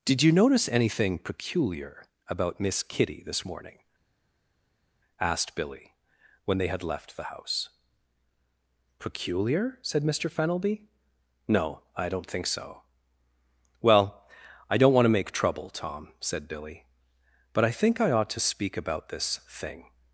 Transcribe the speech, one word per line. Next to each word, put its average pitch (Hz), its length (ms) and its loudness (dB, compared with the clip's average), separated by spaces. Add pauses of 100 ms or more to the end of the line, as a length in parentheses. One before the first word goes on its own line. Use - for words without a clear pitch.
"Did 135 200 2
you 160 80 8
notice 233 360 4
anything 110 520 2
peculiar 87 840 -4 (220)
about 87 320 -2
Miss 98 220 -2
Kitty - 440 -2
this - 180 -8
morning?" - 360 -14 (1400)
asked 85 360 -2
Billy, 73 360 -8 (540)
when 95 120 0
they 95 100 0
had 90 160 -4
left 80 320 -8
the 78 100 -12
house. - 440 -10 (1300)
"Peculiar?" 120 880 -4
said 147 200 -2
Mister 151 260 -2
Fenelby. 180 580 -2 (600)
"No, 82 360 0 (120)
I 90 140 -4
don't 90 200 -6
think 90 180 -6
so." - 360 -10 (960)
"Well, 104 460 4 (400)
I 107 120 0
don't 135 140 8
want 123 120 8
to 113 120 6
make 95 140 -2
trouble, - 380 -2
Tom," 76 500 -12
said 78 280 -8
Billy, 78 400 -12 (680)
"but 110 100 4
I 113 60 4
think 226 320 0
I 202 100 2
ought 110 200 2
to - 200 -4
speak - 240 -6
about 80 340 -6
this - 380 -8
thing. - 440 -12 (240)